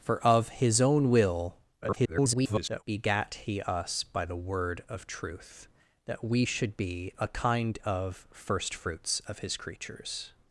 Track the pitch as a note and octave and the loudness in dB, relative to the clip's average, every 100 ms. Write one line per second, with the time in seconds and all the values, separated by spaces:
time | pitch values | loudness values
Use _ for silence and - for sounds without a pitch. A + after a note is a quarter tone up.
0 | - A2+ A#2+ A#2 A2+ - B2 A2 B2+ D3 | -2 4 6 6 4 2 4 6 6 6
1 | C3+ A#2+ G2 E2+ F2 - _ _ - - | 6 6 6 2 -4 -8 _ _ -4 0
2 | B2 - C3+ A#2+ C3 G2+ - - - G#2 | 2 4 2 2 2 0 -2 -6 -4 -2
3 | G#2 G#2 - - - G2+ G2 F2 E2+ - | 0 0 -2 -8 -4 -4 -2 -4 -4 -6
4 | - F#2+ F2+ F2 F2+ F#2+ F2 E2+ - A#2+ | -4 -4 -4 -6 -4 -2 -2 -4 -8 -12
5 | - - E2+ E2+ - - - _ _ _ | -10 -10 -10 -10 -16 -20 -20 _ _ _
6 | - A#2+ A2+ A#2+ B2 - A#2 - F2+ F2+ | -12 -8 0 2 2 0 -4 -2 -4 -4
7 | F#2 - A2+ - B2 A#2+ A2+ G#2+ - F#2 | -8 -6 -6 -2 0 2 0 -4 -4 -2
8 | F#2+ F2+ - - - F#2+ - - F2+ D#2+ | -4 -8 -16 -18 -4 -4 -4 -6 -6 -6
9 | - - - G2 F#2+ - - - - - | -6 -6 -6 -10 -8 -8 -8 -12 -14 -12
10 | - - - _ _ | -12 -12 -12 _ _